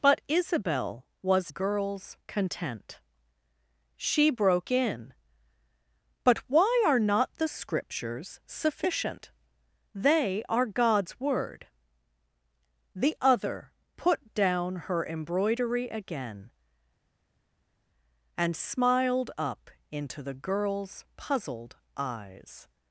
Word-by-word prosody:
But 280 0 +7
Isabel 200 - 0 0.2
was 185 -4 +2
girl's 200 +4 -3
content. 175 - -4 0.9
She 300 - +4
broke 195 -4 +2
in: 135 - 0 1.1
"But 245 -2 +7
why 410 - +5
are 275 -5 +5
not 210 +3 +2
the 320 - +1
Scriptures - - -5
sufficient? 330 +3 -2 0.6
They 220 -2 +3
are 245 +3 +3
God's 220 -4 +2
Word." 270 0 -2 1.3
The 280 - +2
other 260 -2 +2 0.3
put 330 -11 0
down 180 -3 0
her 170 -2 0
embroidery 220 +10 -1
again, 130 - -8 1.9
and 170 -1 +1
smiled 255 - +2
up 140 -6 -5 0.2
into 145 -1 -6
the 140 0 -7
girl's 200 +5 -3
puzzled 130 - -4 0.2
eyes. 115 -8 -8
200 Hz, 90 wpm, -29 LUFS, 165-255 Hz, 1.9 s, But